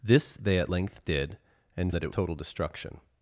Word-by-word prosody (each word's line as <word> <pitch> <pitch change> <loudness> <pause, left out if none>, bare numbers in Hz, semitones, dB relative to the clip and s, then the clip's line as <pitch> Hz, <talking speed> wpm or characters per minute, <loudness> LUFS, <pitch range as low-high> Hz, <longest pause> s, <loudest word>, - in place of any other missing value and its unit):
This 125 +7 +7
they 100 -7 +3
at 90 0 +1
length 90 +2 -2
did, 70 -4 -1 0.4
and 90 0 0
that 85 - 0
it - - -2
total 90 -4 -1
destruction. - - -6
90 Hz, 185 wpm, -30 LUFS, 85-100 Hz, 0.4 s, This